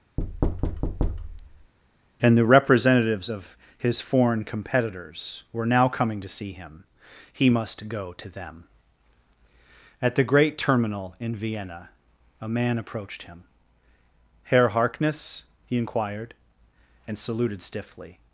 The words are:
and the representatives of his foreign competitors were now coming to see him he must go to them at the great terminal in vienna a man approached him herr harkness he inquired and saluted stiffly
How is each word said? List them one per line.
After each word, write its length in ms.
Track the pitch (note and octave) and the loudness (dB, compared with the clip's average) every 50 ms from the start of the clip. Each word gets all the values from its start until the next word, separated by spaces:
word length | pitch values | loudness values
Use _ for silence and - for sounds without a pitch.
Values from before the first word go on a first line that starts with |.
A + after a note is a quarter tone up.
| _ _ _ - - - - - - - - - - - - - - - - - - - - - - - - - - - - - - _ _ _ _ _ _ _ _ _ _ _ | _ _ _ -6 -6 -6 0 0 0 0 2 0 -2 -4 -2 -2 -4 -4 0 0 0 0 0 -4 -10 -12 -12 -14 -18 -20 -20 -20 -20 _ _ _ _ _ _ _ _ _ _ _
and 160 | - A#2+ A#2 | 4 6 6
the 80 | A#2 A#2 | 6 8
representatives 840 | A2 B2+ C#3 C3+ - C3+ A#2 - C3 B2+ B2 A2+ A2+ A2 F#2+ F#2 - | 8 8 8 8 8 4 6 6 4 4 4 4 2 -2 -2 -4 -8
of 280 | A2 G2+ F2+ - - _ _ _ _ | -10 -10 -10 -16 -20 _ _ _ _
his 220 | _ - A#2+ A#2+ - | _ -2 -2 -2 -2
foreign 460 | - - - C3 B2 A#2+ A#2 A2 G#2 | -4 0 2 4 4 4 2 0 -4
competitors 960 | - - G#2+ G2+ - - B2+ A#2 A2 F#2 F#2 E2+ D#2+ E2+ - - - - - - _ | -4 -8 -8 -6 0 0 0 0 0 -8 -12 -16 -14 -16 -16 -14 -14 -16 -16 -18 _
were 140 | - A2+ A2+ | -8 -4 0
now 240 | A#2 B2 B2 B2+ C3 | 2 4 4 4 2
coming 320 | - - A#2+ A2+ A2 G#2 | 2 -2 -2 -2 -2 -6
to 80 | F#2 F#2+ | -8 -8
see 240 | - - G#2+ G2 F#2 | -8 -8 -8 -10 -10
him 300 | F#2 F2 D2+ D#2 F2 F#2+ _ _ _ _ - - - - _ _ | -12 -16 -16 -18 -20 -20 _ _ _ _ -20 -20 -20 -20 _ _
he 160 | - C#3 | 2 4
must 400 | B2+ A#2 A#2 A2+ - - - G#2+ | 4 4 4 0 -4 -8 -12 -10
go 260 | G#2+ A#2 G#2+ G2 F2+ F2 | -10 -8 -8 -8 -10 -14
to 160 | - - G2 | -14 -16 -14
them 360 | F2+ G2 F2+ D#2 D#2 E2 F2 _ _ _ _ _ _ _ _ _ _ _ _ _ _ _ _ _ _ _ _ _ - - - - _ _ | -12 -12 -14 -14 -14 -18 -20 _ _ _ _ _ _ _ _ _ _ _ _ _ _ _ _ _ _ _ _ _ -20 -20 -20 -20 _ _
at 140 | B2+ B2 - | -2 2 2
the 80 | - C3 | 2 2
great 340 | A2+ C3+ C#3+ D#3 D#3 D3 | 4 4 4 4 4 0
terminal 580 | - - - C3+ A#2+ A#2 G#2+ G#2 G2+ F#2+ F2 E2+ _ | -2 0 2 4 4 2 0 -4 -6 -8 -10 -12 _
in 140 | A#2 A#2 A#2 | -8 -6 -6
vienna 540 | G2+ A2 A2 A2 G#2+ G2 F#2 E2+ F2 F2 - _ _ _ _ _ _ _ _ _ _ | -4 -6 -6 -6 -6 -8 -10 -12 -14 -16 -20 _ _ _ _ _ _ _ _ _ _
a 60 | A2 | -8
man 300 | A2 A2+ A#2+ A#2+ A#2+ A#2+ | -6 -2 -2 0 0 -2
approached 460 | A2+ G#2 - - A2+ G2+ - - - - | -4 -6 -8 -10 -10 -10 -10 -14 -16 -16
him 200 | - F2 E2+ F#2+ _ _ _ _ _ _ _ _ _ _ _ _ _ _ _ _ _ _ _ _ | -18 -20 -20 -20 _ _ _ _ _ _ _ _ _ _ _ _ _ _ _ _ _ _ _ _
herr 260 | - C3+ B2 B2 A2+ | 4 4 4 4 4
harkness 720 | G2+ A#2 A#2 A#2+ - - D3+ D3+ D3 - - - - - - _ _ _ _ | 2 2 0 0 0 -2 -2 -2 -2 -4 -12 -12 -12 -14 -16 _ _ _ _
he 120 | _ B2 | _ -4
inquired 560 | A#2+ A#2 G#2+ - A#2 G#2+ G2+ G#2 G#2+ A#2 A#2+ - _ _ _ _ _ _ _ _ _ _ _ _ _ _ | -2 -2 -2 -4 -4 -4 -4 -8 -10 -12 -14 -18 _ _ _ _ _ _ _ _ _ _ _ _ _ _
and 100 | - G#2+ | -10 -8
saluted 440 | - - - A2+ A2 A#2+ A2+ G2+ F#2 | -6 -6 -6 -2 -2 -2 -2 -2 -8
stiffly 580 | - - - G#2+ G2 - - - F2 E2+ F2+ _ _ _ | -12 -10 -10 -12 -12 -12 -18 -18 -18 -18 -18 _ _ _